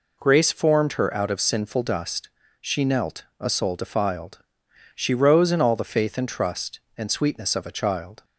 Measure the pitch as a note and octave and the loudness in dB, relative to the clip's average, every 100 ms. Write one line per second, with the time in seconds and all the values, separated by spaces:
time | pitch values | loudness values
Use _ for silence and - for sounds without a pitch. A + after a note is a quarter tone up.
0 | _ _ C#3 C#3 D#3+ - D#3+ D3+ D3+ - | _ _ 4 6 4 0 2 2 0 0
1 | G2 G#2 G2+ G2+ - A2 G#2+ C3 A#2+ F2+ | -2 -2 -4 -2 -2 -2 -2 -4 -2 -4
2 | E2+ - - _ _ _ - - C3+ C3 | -6 -10 -12 _ _ _ -8 -2 0 0
3 | E2+ - _ _ G#2+ - G2+ F2+ F#2 A2 | -2 -8 _ _ -6 -2 -2 -4 -4 -2
4 | G2+ F2 E2+ - _ _ _ _ - - | -2 -4 -10 -18 _ _ _ _ -20 -8
5 | - B2 C#3 D#3+ F3 E3+ B2 A2+ G#2 A2+ | -4 4 6 6 4 4 2 2 0 -2
6 | G#2+ - B2+ - F#2 E2+ - - _ - | -2 -4 -6 -2 -4 -4 -12 -14 _ -10
7 | G#2+ - D3 - G2+ G2 F2+ - G#2+ F#2 | -6 -2 -2 -2 -4 -4 -6 -4 -2 -2
8 | F2 A2 _ | -6 -20 _